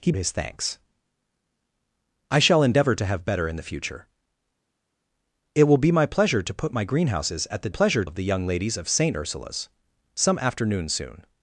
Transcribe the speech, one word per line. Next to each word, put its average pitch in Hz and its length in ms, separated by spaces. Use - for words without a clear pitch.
He 175 140
his 92 160
thanks. - 480
"I 143 80
shall 156 240
endeavor 131 320
to 104 120
have 92 180
better 90 240
in 82 80
the 78 120
future. 69 380
It 151 80
will 147 140
be 147 120
my 160 160
pleasure 160 360
to - 120
put - 180
my 113 120
greenhouses 98 680
at 107 120
the 110 80
pleasure 147 360
of 82 120
the 92 80
young 95 200
ladies 92 320
of 82 120
Saint 156 280
Ursula's - 520
some 190 240
afternoon 107 480
soon." - 360